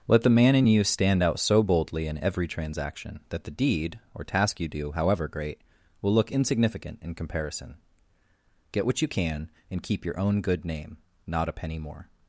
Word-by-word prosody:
Let 115 +1 +6
the 125 - +6
man 120 +3 +8
in 130 -2 +6
you 110 -2 +7
stand 95 -2 +3
out 85 -2 +2
so 110 +1 +5
boldly 80 -5 0
in 75 -1 -6
every 90 -2 -1
transaction 75 0 -7
that - - -7
the - - -10
deed, 80 +1 -1 0.2
or - - -10
task 100 +3 +1
you 85 - -3
do, 75 -1 -6
however 85 0 +1
great, 75 -1 -7 0.4
will 100 +1 +1
look 110 -1 +3
insignificant 115 -4 0
in 85 +2 -8
comparison. 80 -2 -7 1.0
Get - - -1
what 125 +5 +1
you 155 - +2
can 80 - -3 0.2
and - - -5
keep - - -3
your - - -5
own 100 +2 +1
good 90 -4 -1
name 80 -2 -8 0.3
not 80 0 -2
a - - -3
penny 80 -1 -8
more. 75 -1 -12
85 Hz, 195 wpm, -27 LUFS, 80-105 Hz, 1.0 s, man